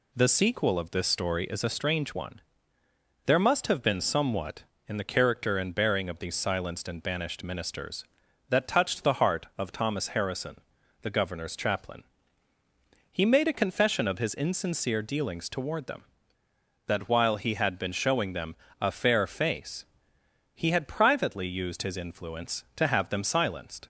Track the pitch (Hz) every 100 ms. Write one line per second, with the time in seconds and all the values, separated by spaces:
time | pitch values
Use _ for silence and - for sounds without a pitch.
0 | _ 123 127 - 208 247 127 90 82 92
1 | - - 87 85 92 104 113 - 147 160
2 | 143 - 71 - _ _ _ _ _ _
3 | _ _ - 160 208 277 - 156 113 95
4 | - 147 143 104 76 - - _ - 104
5 | 98 - 127 117 110 98 92 90 107 98
6 | 92 85 87 - 104 95 87 85 - 85
7 | 92 90 85 - 87 90 85 - 76 -
8 | - _ _ _ _ 127 - 170 180 -
9 | 147 131 110 82 - - 95 - 113 101
10 | - 113 98 90 80 - _ _ _ _
11 | 110 107 90 82 82 - 113 98 - -
12 | _ _ _ _ _ _ _ _ _ _
13 | _ - 208 269 311 - 190 - 214 -
14 | 104 95 110 - 151 185 180 165 - 110
15 | 107 147 127 85 - - 131 160 131 -
16 | _ _ _ _ _ _ _ _ - 104
17 | 98 117 117 107 113 107 101 90 95 90
18 | 135 131 98 90 82 - - - 101 -
19 | 127 113 95 - 160 101 - - - _
20 | _ _ _ _ _ _ 165 170 143 -
21 | 220 285 135 98 92 92 90 82 98 90
22 | 87 - 85 80 85 - _ - 151 120
23 | 95 101 101 165 151 78 - -